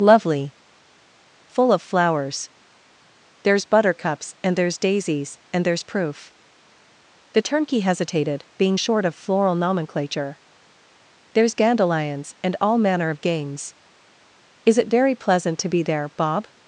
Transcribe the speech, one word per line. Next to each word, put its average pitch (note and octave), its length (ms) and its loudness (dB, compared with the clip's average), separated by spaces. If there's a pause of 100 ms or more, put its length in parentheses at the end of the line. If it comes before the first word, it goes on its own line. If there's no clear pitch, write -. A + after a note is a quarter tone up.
'Lovely. E3+ 540 4 (880)
Full B3+ 260 0
of F#3 80 4
flowers. D#3+ 720 -2 (920)
There's G3+ 240 2
buttercups, F#3 680 0 (100)
and F#3 140 0
there's F3+ 220 -2
daisies, F#3 580 -2 (160)
and F3+ 100 0
there's' E3+ 200 -2
proof - 500 -6 (1000)
the A3 100 2
turnkey C#4+ 380 -2
hesitated, E3 640 -2 (120)
being F#3+ 200 2
short G#3+ 300 -2
of E3 80 -2
floral F#3+ 440 -2
nomenclature D#3 800 -4 (960)
'there's A3 200 2
dandelions, E3+ 880 0
and F#3 200 -2
all A3+ 180 2
manner F3+ 320 0
of D3+ 100 -6
games.' D3 540 -4 (920)
'Is A3+ 120 6
it A#3+ 100 0
very B3 300 2
pleasant F3+ 420 0
to F3+ 100 -6
be E3+ 140 0
there, D3+ 240 -2
Bob? D#3+ 400 -4 (200)